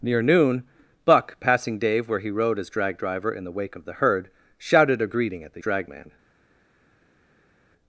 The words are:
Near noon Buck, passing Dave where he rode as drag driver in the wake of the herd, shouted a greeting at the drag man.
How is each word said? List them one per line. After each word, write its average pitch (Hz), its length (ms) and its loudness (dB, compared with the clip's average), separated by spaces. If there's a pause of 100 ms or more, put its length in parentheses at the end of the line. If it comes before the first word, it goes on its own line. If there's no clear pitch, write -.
Near 120 200 0
noon 131 420 2 (400)
Buck, - 360 4
passing 123 380 0
Dave 113 320 0
where 107 100 -2
he 107 120 -6
rode 110 260 0
as 95 120 -8
drag 98 280 -4
driver 95 360 -4
in 98 100 -10
the 87 80 -10
wake 98 240 -8
of 82 100 -18
the 87 80 -12
herd, 98 360 0 (300)
shouted 139 420 4
a 110 60 0
greeting 98 360 -6
at 76 100 -20
the 87 80 -16
drag 98 300 -4
man. 73 220 -18 (1800)